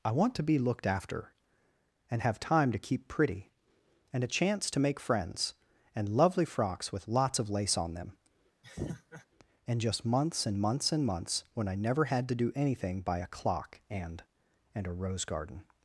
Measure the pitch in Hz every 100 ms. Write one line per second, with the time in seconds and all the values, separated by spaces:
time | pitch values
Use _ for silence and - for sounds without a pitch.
0 | 110 123 233 247 156 151 123 120 98 95
1 | - - - _ _ _ _ _ _ _
2 | _ 117 120 110 - 160 139 107 - 131
3 | - - 147 95 - _ _ _ _ _
4 | _ 131 120 - 180 202 - 143 139 139
5 | - 113 85 - - - _ _ _ -
6 | 101 110 180 185 165 - 101 90 - 98
7 | - 120 131 - 104 101 101 - 85 85
8 | 90 - _ _ _ _ - - - -
9 | _ - _ _ - _ - 120 113 -
10 | 117 127 156 - 113 101 107 135 - 160
11 | 127 87 104 - - - 101 95 107 131
12 | 143 127 127 120 117 143 143 123 90 92
13 | 87 87 87 - 110 85 - - _ 98
14 | 85 85 - _ _ _ _ 107 92 87
15 | 95 92 - 78 78 - - _